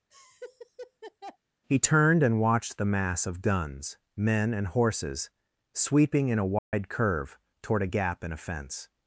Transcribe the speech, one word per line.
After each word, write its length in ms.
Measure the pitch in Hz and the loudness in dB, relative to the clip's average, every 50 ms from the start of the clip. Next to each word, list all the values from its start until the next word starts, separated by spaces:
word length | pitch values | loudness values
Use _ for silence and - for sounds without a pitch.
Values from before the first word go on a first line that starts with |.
| _ _ _ - - 1017 _ _ 494 494 _ _ 466 _ _ - 494 494 _ _ 427 - _ _ 392 403 - _ _ _ _ _ _ | _ _ _ -20 -20 _ _ _ -18 -18 _ _ -20 _ _ -18 -18 _ _ _ -18 -18 _ _ -16 -16 -16 _ _ _ _ _ _
He 120 | _ 139 131 | _ 0 2
turned 420 | - - 160 156 151 156 165 170 | 2 4 4 6 6 6 6 4
and 200 | 147 117 113 110 | 4 4 4 2
watched 360 | 110 110 113 117 - - - | 2 2 2 0 -2 -6 -6
the 80 | - 107 | -4 -2
mass 400 | 101 101 98 95 92 90 - - | 0 0 0 0 -2 -2 -4 -4
of 160 | 95 90 90 | -6 -6 -2
guns, 560 | 95 107 98 92 80 73 67 69 71 - - _ _ _ _ | 0 0 0 0 -2 -4 -8 -12 -14 -14 -16 _ _ _ _
men, 380 | 104 104 110 110 107 107 113 117 | 0 0 2 2 2 2 0 0
and 140 | 101 101 | -2 -4
horses 640 | 92 - 123 117 113 101 - - 73 67 65 - - _ _ _ _ _ _ _ _ _ | -2 0 2 2 2 0 -2 -6 -6 -6 -8 -10 -12 _ _ _ _ _ _ _ _ _
sweeping 560 | - - - 139 151 151 147 - 143 139 131 | -6 -2 2 4 4 4 4 4 0 2 2
in 100 | 117 110 | 2 2
a 60 | 98 | 2
wide 420 | 95 98 104 _ _ - 104 95 - | 2 0 -2 _ _ -4 -4 -4 -4
curve 480 | - - 117 104 90 76 71 - - _ _ _ _ _ | -4 0 0 0 0 0 -4 -6 -12 _ _ _ _ _
toward 220 | - - 113 104 98 | -2 0 0 0 0
a 40 | |
gap 380 | 90 92 104 95 92 87 _ - | 0 -2 -2 0 -2 -2 _ -6
in 80 | 82 | -8
a 60 | 80 | -8
fence. 520 | 78 - - 85 76 69 67 - - - _ _ _ _ | -8 -6 -8 -6 -6 -8 -10 -12 -14 -14 _ _ _ _